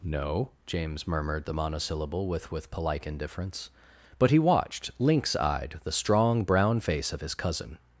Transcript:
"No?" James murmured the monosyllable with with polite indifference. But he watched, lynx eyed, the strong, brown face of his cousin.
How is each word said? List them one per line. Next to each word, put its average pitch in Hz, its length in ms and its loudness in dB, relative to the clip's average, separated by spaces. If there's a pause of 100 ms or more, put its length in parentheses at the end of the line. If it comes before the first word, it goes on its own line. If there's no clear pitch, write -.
"No?" 76 460 -2 (160)
James 78 420 -4
murmured 76 380 -2
the 80 80 -6
monosyllable 78 720 -4
with 87 260 -4
with 78 200 -8
polite 78 340 -4
indifference. 78 640 -8 (480)
But 127 140 6
he 151 80 8
watched, - 580 2
lynx 147 380 2
eyed, - 480 -2
the - 80 -4
strong, 113 520 4
brown 98 360 4
face 76 340 -2
of - 80 -8
his 76 140 -6
cousin. - 420 -4 (240)